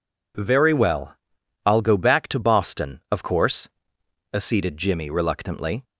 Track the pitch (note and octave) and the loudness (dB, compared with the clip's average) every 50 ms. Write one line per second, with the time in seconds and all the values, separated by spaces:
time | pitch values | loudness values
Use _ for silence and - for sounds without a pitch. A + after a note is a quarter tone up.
0 | _ _ _ _ _ _ _ - G2+ G2+ B2+ C#3 D3+ D#3+ D#3 C#3 A2 F2 D#2+ C#2+ | _ _ _ _ _ _ _ -8 -2 2 2 4 4 4 4 4 2 2 2 -2
1 | C#2 C#2+ - _ _ _ _ _ _ _ _ _ _ G#2 G#2+ A2+ G#2+ A2 G#2 F#2+ | -4 -10 -18 _ _ _ _ _ _ _ _ _ _ 2 2 4 4 2 2 2
2 | E2+ B2 C#3 D#3 - - - B2+ G2+ A#2 A2+ G2+ F#2 - - - D#2+ C#2 C#2 - | 4 2 2 2 -2 -4 -6 -2 2 4 4 4 2 0 -6 -6 -6 -8 -8 -16
3 | _ _ G#2 G2+ - - F2+ E2 F2+ B2 - - - - _ _ _ _ _ _ | _ _ -6 -4 -2 -2 0 2 2 0 0 -4 -6 -8 _ _ _ _ _ _
4 | _ _ _ _ _ _ - G#2 - - A#2+ G2+ F#2+ F#2 D2+ D#2 F2 G2 F2+ E2 | _ _ _ _ _ _ -6 -4 -2 0 -2 0 -2 -4 -6 -4 -2 -2 -2 -2
5 | D#2 D2 D#2 F2 E2+ D#2+ D2+ - - G2 E2 - D#2 D#2+ E2 C3+ _ _ _ | -4 -4 -2 -2 0 -2 -2 -4 -6 -10 -8 -6 -4 -6 -6 -6 _ _ _